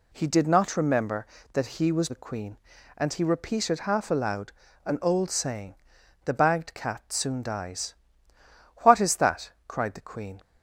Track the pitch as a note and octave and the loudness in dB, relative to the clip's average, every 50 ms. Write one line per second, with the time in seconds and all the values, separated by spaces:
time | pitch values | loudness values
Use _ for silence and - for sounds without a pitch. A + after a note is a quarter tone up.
0 | _ _ - - E3 D3 - E3 D3+ D#3 E3 F#3 G3 - - F3+ D#3+ D3 C3+ A#2+ | _ _ -6 -4 -4 2 2 2 4 6 4 4 4 2 -2 0 0 2 2 2
1 | A2+ G#2 G#2+ G#2+ G#2+ - - - - _ - C#3 B2+ - - - E3 E3 E3 D#3+ | 0 0 -4 -6 -6 -10 -20 -20 -20 _ -2 -2 -2 -2 -2 0 0 2 2 0
2 | E3+ - B2+ - - - B2+ A2+ G#2 G2+ G#2 - _ - - - - - - - | -2 -2 -6 -12 -10 -10 -8 -8 -8 -10 -12 -16 _ -20 -20 -20 -20 -20 -6 -4
3 | D3 D3 - - E3+ D#3+ E3+ E3+ - - A3+ A3 - - E3+ D#3 - G3+ G3+ G#3+ | -4 -4 0 -2 0 0 0 -2 -2 -4 -4 -2 0 -2 -2 -2 -2 -2 -2 -2
4 | - - F3 C#3 B2 G#2+ G2+ G2+ G2+ - - _ - - _ _ _ - C#3+ D3 | 0 0 -2 0 0 -2 -4 -4 -8 -12 -16 _ -20 -20 _ _ _ -6 -4 0
5 | - F3 F3+ F#3 F#3+ F3 - - - C#3+ A#2 G#2 G2 F#2+ F#2+ _ _ _ - - | 0 0 2 2 0 -2 -4 -4 -4 -4 -6 -6 -10 -12 -16 _ _ _ -20 -20
6 | _ - _ _ _ - C3 B2+ D3+ D#3+ E3 E3+ D#3+ - _ - - B2 G#2+ - | _ -20 _ _ _ -6 2 4 4 4 4 2 -4 -10 _ -6 -6 -6 -6 -6
7 | _ _ - - - C#3 C3 B2+ A#2 A#2 G#2+ G#2 F2+ F2+ F#2 - - - - _ | _ _ -6 -4 -2 -2 -4 -4 -4 -4 -6 -6 -6 -8 -8 -8 -10 -10 -10 _
8 | _ _ _ _ _ _ _ _ - - - - - - _ - - A3+ A#3 A3 | _ _ _ _ _ _ _ _ -20 -20 -20 -20 -20 -20 _ 6 8 8 8 8
9 | G#3 F3 - - D3 G#2 E2 - - - _ _ _ - - C3 A#2 G#2+ - - | 6 0 2 4 2 2 2 0 -12 -18 _ _ _ -10 -4 -4 -4 -4 -4 -10
10 | _ - - A#2 G#2+ G2 F#2+ F#2+ - _ _ _ | _ -14 -12 -12 -10 -10 -12 -16 -18 _ _ _